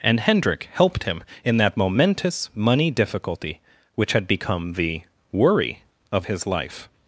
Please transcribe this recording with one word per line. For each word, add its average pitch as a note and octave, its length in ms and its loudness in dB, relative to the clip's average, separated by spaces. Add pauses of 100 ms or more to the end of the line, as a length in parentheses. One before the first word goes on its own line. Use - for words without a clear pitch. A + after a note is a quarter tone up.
And A2+ 160 2
Hendrik F#3+ 540 0
helped F3+ 300 2
him E2+ 200 -6 (200)
in A#2 140 2
that G#2+ 200 2
momentous C#3+ 760 0
money B2+ 380 2
difficulty F#2+ 680 -4 (360)
which - 180 0
had G2 140 0
become F2 460 -2
the" E2 300 -4 (280)
worry" A#2 500 0 (300)
of F#2+ 160 -2
his F#2+ 220 -6
life. F2 420 -6 (180)